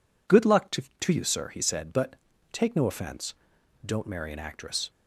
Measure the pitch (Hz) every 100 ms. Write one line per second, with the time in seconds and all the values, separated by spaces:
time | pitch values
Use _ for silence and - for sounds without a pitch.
0 | _ _ - 214 220 202 - - - _
1 | - 156 - - - - - 82 80 127
2 | 131 - _ _ _ - 233 190 117 -
3 | 85 62 - - _ _ _ _ - 110
4 | 104 90 78 76 78 - - - - _